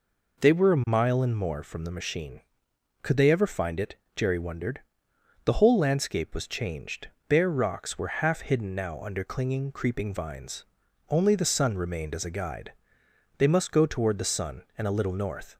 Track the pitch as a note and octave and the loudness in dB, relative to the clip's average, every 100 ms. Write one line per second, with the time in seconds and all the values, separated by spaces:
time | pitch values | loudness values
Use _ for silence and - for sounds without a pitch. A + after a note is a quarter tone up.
0 | _ _ _ _ D3 E3 G3 D#3+ A#2+ A2+ | _ _ _ _ 4 6 4 4 4 2
1 | A#2+ B2+ B2+ A2 F2+ D2+ - E2+ E2+ F2 | 4 2 0 0 -2 -4 -8 -8 -6 -6
2 | - F2+ D2 B1+ _ _ _ _ _ _ | -6 -8 -10 -14 _ _ _ _ _ _
3 | - B2+ C#3 E3+ G3+ - E2+ E2 G#2 - | -2 4 6 6 2 0 -4 -2 -6 -8
4 | _ - G#2 F2 E2+ E2 F#2 C#3 _ _ | _ -2 0 0 -2 -6 -6 -8 _ _
5 | _ _ _ _ - - A3 A#3+ C#3+ C#3 | _ _ _ _ 0 4 6 6 2 0
6 | - F#2 D#2+ - - - G#2 D2+ G1+ - | -2 -4 -2 -6 -8 -6 -6 -6 -10 -14
7 | - _ _ D3+ F#3 C#3+ G#2 - - - | -14 _ _ 2 2 0 0 -2 -10 -6
8 | F2 - D#3 E3 - B2+ G2+ F#2+ F2+ D#2 | -6 -2 -2 -2 -2 -2 -2 -4 -6 -8
9 | G#2 G2 F#2 - B2+ C3+ C#3 - B2+ A#2+ | -6 -6 -6 -4 -2 -2 -6 -2 -2 -2
10 | G#2 F#2 D#2+ C2+ C2 - _ _ _ _ | -4 -6 -8 -10 -12 -14 _ _ _ _
11 | _ D3+ G3 G#3 F3+ - C3+ F#2+ F2 E2+ | _ 2 4 2 0 2 0 0 -4 -4
12 | D#2 D#2+ E2+ G2 F2 A1+ - _ _ _ | -6 -6 -6 -6 -6 -8 -14 _ _ _
13 | _ _ _ _ C#3 F3+ - D#3 D#3 - | _ _ _ _ 4 4 2 2 4 2
14 | A2 G2+ G2 - D#2+ B1+ - - G#2 G#2 | 0 0 -2 -4 -6 -8 -16 -4 -2 0
15 | G2 F#2 G2 - - | 0 -2 -4 -6 -12